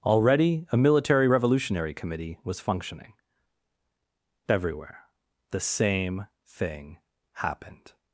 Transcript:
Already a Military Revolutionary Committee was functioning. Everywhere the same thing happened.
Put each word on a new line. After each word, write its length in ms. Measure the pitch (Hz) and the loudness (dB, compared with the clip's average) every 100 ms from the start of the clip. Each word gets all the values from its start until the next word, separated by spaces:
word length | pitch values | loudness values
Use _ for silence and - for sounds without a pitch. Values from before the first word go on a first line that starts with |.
Already 600 | - 110 113 143 165 160 170 | 4 4 6 4 2 0 0
a 60 | 143 | 2
Military 500 | 143 151 147 139 131 | 4 4 4 2 4
Revolutionary 680 | 127 120 135 - 92 80 | 4 2 0 0 -4 -4
Committee 440 | 73 90 80 82 82 | -6 -8 -8 -8 -10
was 200 | - 90 | -8 -6
functioning. 520 | - 95 - 80 - _ _ _ _ _ _ _ _ _ _ _ _ _ - | -4 -4 -6 -16 -18 _ _ _ _ _ _ _ _ _ _ _ _ _ -2
Everywhere 520 | 101 87 76 76 - _ _ _ _ _ | 0 0 -6 -14 -20 _ _ _ _ _
the 100 | 95 | -6
same 680 | - - 107 95 92 92 101 _ _ | -6 0 0 0 -2 -6 -10 _ _
thing 540 | - 87 76 73 85 _ _ _ | -8 -6 -6 -16 -20 _ _ _
happened. 580 | - 82 73 - - - _ _ | -8 -8 -8 -16 -20 -20 _ _